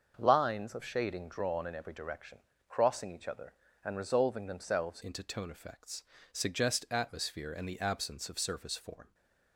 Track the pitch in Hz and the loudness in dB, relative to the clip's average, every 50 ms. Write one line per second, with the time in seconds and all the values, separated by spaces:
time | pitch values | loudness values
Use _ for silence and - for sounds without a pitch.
0 | _ _ _ - 113 117 131 151 147 120 107 104 101 113 - 120 - - - 123 | _ _ _ 4 8 8 8 8 8 2 0 -2 -4 -6 -6 -8 -8 -2 0 0
1 | 120 104 90 90 87 82 - - 101 92 85 85 82 87 85 78 80 - 78 - | 0 0 -2 -4 -6 -6 -4 -2 0 0 0 0 -2 -2 -6 -6 -8 -8 -8 -6
2 | 78 80 78 - - - - - _ _ _ _ _ _ - - 113 123 - - | -6 -6 -6 -8 -10 -18 -18 -20 _ _ _ _ _ _ 4 6 6 6 6 2
3 | - 95 85 78 - - - - - 67 _ _ _ _ _ _ _ 104 101 98 | -8 -8 -8 -6 -6 -6 -6 -6 -10 -14 _ _ _ _ _ _ _ -4 -2 -2
4 | 98 - 131 123 131 127 117 110 101 95 92 90 - - 104 90 82 85 - - | 0 4 6 6 6 4 2 -2 -6 -6 -6 -8 0 2 2 2 2 0 -6 -8
5 | - 95 85 - 92 - - 110 95 87 87 - - - - _ - - - - | -10 -8 -8 -8 -8 -6 -4 -4 -4 -6 -8 -12 -14 -16 -16 _ -12 -10 -10 -10
6 | - _ - - - _ _ - - 101 87 - 120 127 - - - _ 120 120 | -10 _ -20 -20 -20 _ _ -2 -2 0 2 4 2 4 4 0 -2 _ 0 0
7 | 120 - - 85 - - - 82 73 76 80 87 92 90 92 - 98 98 98 - | 0 -2 -4 -4 -4 -4 -4 -6 -6 -4 -4 -4 -4 -4 -2 0 0 0 0 0
8 | - - 73 71 - - 87 - - - 87 - - - - - - - - - | -2 -6 -6 -8 -8 -6 -2 -2 -2 -2 -2 -4 -4 -8 -8 -6 -8 -12 -12 -12
9 | - - _ _ _ _ _ _ _ _ _ | -18 -20 _ _ _ _ _ _ _ _ _